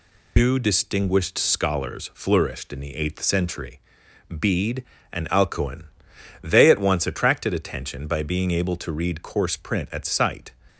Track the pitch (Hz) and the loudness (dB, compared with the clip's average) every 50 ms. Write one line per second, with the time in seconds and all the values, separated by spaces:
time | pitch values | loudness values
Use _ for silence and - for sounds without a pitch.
0 | _ _ _ _ _ _ _ 117 120 123 131 131 120 107 95 - - _ - 98 | _ _ _ _ _ _ _ 4 6 6 2 2 2 0 0 0 -2 _ -2 0
1 | 98 92 92 95 92 - _ - - - - - - 76 76 71 67 62 50 - | 0 2 2 2 0 0 _ -4 -2 -2 -2 0 0 0 0 -2 -2 -4 -8 -10
2 | - - _ - - 98 101 95 78 65 64 - - _ 69 69 69 71 64 78 | -12 -14 _ -8 0 2 4 4 4 2 -2 -10 -12 _ -10 -10 -8 -8 -6 -4
3 | 78 78 - - - - - 98 90 85 - - 73 - - - _ _ _ _ | -4 -4 -4 -4 -4 0 0 0 0 -2 -4 -8 -10 -12 -14 -20 _ _ _ _
4 | _ - - - _ _ 82 78 - 101 90 87 101 113 120 131 - - - _ | _ -20 -20 -20 _ _ -6 -2 0 2 2 2 0 0 -2 -6 -8 -12 -20 _
5 | _ _ - 85 80 - - 98 98 - - - 73 67 67 - - - - - | _ _ -6 -6 -4 2 2 2 2 2 0 -4 -4 -4 -4 -10 -14 -20 -20 -20
6 | - - - - - - - - - 82 95 117 139 160 143 98 98 98 95 87 | -20 -20 -20 -20 -20 -20 -18 -14 -4 4 6 8 8 8 8 6 4 2 2 2
7 | - 98 95 - - 127 139 - - 113 90 80 - - - 69 67 - - 65 | 0 -4 -4 0 0 0 0 0 -2 -2 -2 -2 -4 -6 -8 -8 -8 -8 -8 -8
8 | 73 76 82 78 78 73 90 92 92 90 87 85 87 90 87 85 - - 78 78 | -4 -4 -2 -2 -2 -2 -2 0 0 0 0 0 0 -2 -2 -4 -4 -6 -4 -2
9 | 85 90 82 80 - - - 107 95 85 - - - - 117 101 - - - 78 | -2 -2 -2 -4 -10 -4 -2 -2 0 0 -2 -8 -6 -4 -4 -4 -4 -4 -8 -8
10 | - - - - 127 95 58 50 - - - _ - - _ | -6 -6 0 0 0 0 -2 -6 -16 -20 -20 _ -20 -20 _